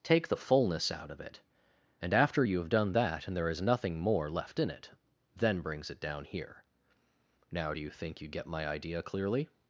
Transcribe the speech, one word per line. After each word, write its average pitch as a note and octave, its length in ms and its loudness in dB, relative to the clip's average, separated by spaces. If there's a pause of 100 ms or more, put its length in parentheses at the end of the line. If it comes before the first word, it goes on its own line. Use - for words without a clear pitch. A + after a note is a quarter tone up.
Take E3 240 4
the G2+ 100 0
fullness A2+ 540 2
out D2 200 -8
of C#2+ 100 -12
it, - 200 -14 (600)
and F2+ 120 0
after C3+ 300 6
you F#2+ 180 4
have E2 100 -4
done G#2 240 4
that F2 340 2
and F#2+ 100 -4
there E2 140 0
is E2 100 -2
nothing F#2+ 400 2
more E2+ 300 2
left - 300 -4
in D#3 100 0
it, - 220 -14 (440)
then G#2 260 2
brings D2+ 280 -8
it - 100 -12
down D2 240 -6
here. - 400 -10 (880)
Now D#2+ 240 -2
do D2 80 -4
you D2+ 100 -8
think D#2+ 300 -10
you D#2+ 80 -12
get D#2 200 -8
my D#2 200 -4
idea D#2 340 -6
clearly?" G2+ 460 -2 (220)